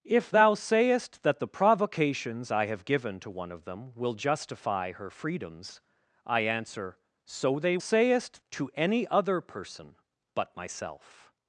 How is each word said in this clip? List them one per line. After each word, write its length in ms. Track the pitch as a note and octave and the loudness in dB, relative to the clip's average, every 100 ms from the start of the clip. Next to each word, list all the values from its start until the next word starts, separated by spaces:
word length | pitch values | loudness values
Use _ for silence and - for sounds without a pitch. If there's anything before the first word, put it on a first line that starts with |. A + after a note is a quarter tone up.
If 260 | - A#3 - | 2 2 4
thou 240 | G#3+ G#3+ | 6 6
sayest 640 | G#3 - A3 B3 A#3+ - - | 6 2 4 4 2 -2 -2
that 160 | D3+ C#3+ | 0 0
the 100 | A#2 | -6
provocations 1000 | - G3 G#3+ G3+ - D3 C3+ B2 A#2 B2 | 2 4 4 2 0 0 0 -6 -8 -2
I 160 | A2 | 0
have 200 | G#2 G#2 | 0 -2
given 340 | F#2 C#3 A#2+ F#2+ | 0 0 0 -8
to 100 | A2+ | -10
one 220 | F#2 F2 | -10 -10
of 140 | F2 | -10
them 280 | F2 F#2 C3 | -10 -12 -12
will 220 | A#2 B2 | -4 -4
justify 760 | G#2+ C#3+ D3+ - B2 A#2 G2 F2+ | -2 -2 -2 -4 -6 -2 -2 -2
her 180 | F2+ G2 | -8 -14
freedoms; 680 | - D#3 F3 F2+ D#2+ - - _ _ _ _ | -8 -6 -6 -8 -12 -18 -20 _ _ _ _
I 160 | - A#2 | 0 2
answer, 560 | A2 A2+ A2+ - F#2 - _ _ | 2 -2 -4 -10 -10 -12 _ _
so 360 | - - C3+ C#3 | -18 0 0 2
they 180 | F3 F3+ | 0 -2
sayest, 680 | - A3 B3 B3 - - _ | 2 2 4 2 -2 -20 _
to 220 | - C#3 | -8 -6
any 340 | - E3+ A#3 G#3+ | -2 0 0 2
other 340 | F#3+ F#3+ F3+ | 0 2 -2
person 540 | - G#2 F2 - D2+ - _ _ _ | -4 -14 -12 -16 -20 -20 _ _ _
but 220 | - F#2+ | -4 -4
myself. 760 | - F2+ - F2 D2 - - - _ | -8 -12 -8 -10 -10 -20 -20 -20 _